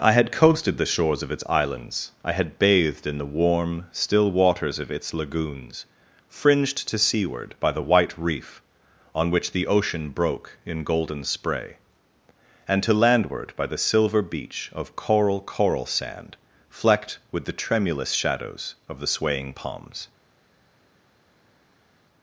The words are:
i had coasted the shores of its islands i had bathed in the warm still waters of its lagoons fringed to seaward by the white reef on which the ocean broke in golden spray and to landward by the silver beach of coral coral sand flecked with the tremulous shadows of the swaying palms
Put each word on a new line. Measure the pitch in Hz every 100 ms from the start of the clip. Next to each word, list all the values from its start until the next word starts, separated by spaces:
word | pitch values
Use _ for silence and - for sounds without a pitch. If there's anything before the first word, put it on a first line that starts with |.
i | 110
had | 113 120
coasted | - 160 156 104 80
the | 80
shores | - 80 73
of | 69
its | 76 -
islands | 78 71 64 57 - - _
i | -
had | 87 82 -
bathed | 101 98 78 76
in | 76 73
the |
warm | 71 76 87 85 85 85 87
still | - - 104 104
waters | 92 92 87 76 73
of | 67
its | 73 -
lagoons | 82 76 80 78 69 60 - - _ _ _ _
fringed | - 143 143 139 - -
to | 110
seaward | - 113 90 60 53 -
by | 78
the | 76
white | 73 90 85 -
reef | 85 76 - - _ _ _ _ _
on | 80 85
which | 87 -
the | 92 87
ocean | 104 101 80 76
broke | 67 82 69 - -
in | - 80
golden | 76 82 78 73
spray | 69 - 82 69 50 - _ _ _ _ _ _ _ _ -
and | 98
to | 104
landward | 107 117 120 82 64 60
by | - 71
the | 76
silver | - 110 107 107
beach | 87 80 60 - -
of | 78 76
coral | - - 107 104 98
coral | - - 101 71
sand | 64 - 60 50 - - _ _ _
flecked | - 113 104 - - _
with | 87
the | 71
tremulous | - - 113 95 71 65
shadows | - 80 64 55 50 - - -
of | 69
the | 71
swaying | - 78 69 67
palms | 67 67 50 50 - - _ _ _ _ _ _ _ _ _ _ _ _ _ _ _ _ _ _ _ _ _